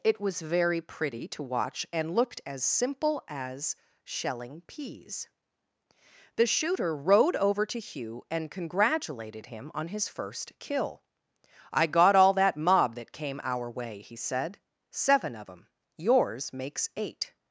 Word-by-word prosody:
It 220 -1 +3
was 195 -3 -2
very 170 +1 +1
pretty 145 -7 -5
to 150 - -7
watch, 125 +1 -2
and 165 +1 -2
looked 240 +1 +1
as 135 -2 -6
simple 280 - +1
as 135 -1 -4 0.3
shelling 125 +7 -5
peas. 295 - -9 1.1
The 230 - +5
shooter 310 - +1
rode 195 - +5
over 205 +1 +2
to 235 - -4
Hugh, 120 - -9
and 165 -1 -3
congratulated 165 - -1
him 125 +6 -11
on 155 +2 -4
his 210 +2 -1
first - - -7
kill. 285 -2 -3 0.7
"I 165 - +5
got 170 +5 +7
all 190 0 +9
that 195 -4 +4
mob 155 -7 +4
that 120 -1 -11
came 145 -2 -6
our 125 -2 -3
way," 115 -4 -8
he 115 - -16
said, 130 - -3 0.3
"seven 275 - +3
of 105 -3 -13
'em. 90 -2 -18 0.3
Yours 160 - +2
makes 130 +2 -3
eight. - - -5
160 Hz, 145 wpm, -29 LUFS, 130-200 Hz, 1.1 s, all